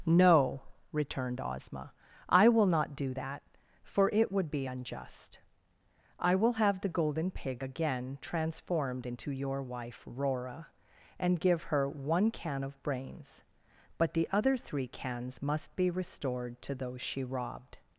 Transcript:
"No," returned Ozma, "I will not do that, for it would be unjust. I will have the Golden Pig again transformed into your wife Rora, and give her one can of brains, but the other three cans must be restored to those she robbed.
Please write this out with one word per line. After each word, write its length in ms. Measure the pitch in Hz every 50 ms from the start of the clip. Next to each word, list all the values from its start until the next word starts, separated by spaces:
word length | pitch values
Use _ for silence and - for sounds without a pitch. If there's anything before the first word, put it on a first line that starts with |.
| -
"No," 580 | 165 165 175 185 180 170 151 131 139 143 139 - - - - - -
returned 480 | - 151 147 - - 139 127 123 123 127
Ozma, 540 | 127 127 131 131 - - - 135 135 139 - _ - - - - -
"I 220 | - - 185 202 240
will 160 | 226 226 208
not 300 | 190 175 156 151 - 147
do 180 | - 143 131
that, 320 | 127 135 139 135 139 143 _ _ - _ _ _ _ _
for 260 | - - - - 196 196
it 200 | - 214 226 -
would 180 | 190 196 180 147
be 160 | 151 143 135
unjust. 760 | 127 127 127 123 - - - 123 - - - - - - - _ _ _ _ _ _ _ _ _ _ _ _ _ _ _ -
I 160 | - 180 185
will 180 | 185 214 240 233
have 280 | 220 220 202 196 185
the 140 | - 185 160
Golden 360 | 175 156 151 143 156 165 185
Pig 340 | - - - 135 127 120
again 560 | 139 131 131 - 165 151 131 123 127 131 139 139
transformed 880 | - - - 165 160 160 156 - _ - 180 160 143 131 127 127 120
into 240 | 123 120 - - 143
your 320 | 139 131 139 135 135 139
wife 400 | 135 123 123 120 120 120 - - -
Rora, 640 | 131 120 127 139 139 131 123 123 127 123 147 156 - _ _ _ _ _ - - - -
and 220 | - - 175 180 160
give 320 | - 180 175 165 - -
her 180 | 160 143 139 139
one 440 | - 143 135 143 160 180 208 226
can 320 | - - - 165 143 139 139
of 180 | 135 - _
brains, 600 | _ 151 135 127 135 131 131 131 143 - - - _ _ _ _ _ _ _ - - _ -
but 180 | _ 170 156 -
the 140 | 165 165 -
other 240 | - 208 208 262 269
three 320 | 240 - - - 139 131 123
cans 520 | - - - 131 123 123 123 127 127 -
must 360 | 143 143 151 156 - - _
be 140 | - 185 180
restored 720 | 170 180 175 - - - - 135 123 127 123 123 120 -
to 120 | - - 139
those 260 | 123 127 123 127 123
she 220 | - - - 139
robbed. 560 | 131 123 131 127 123 117 - 127 127 _ - - _ _ _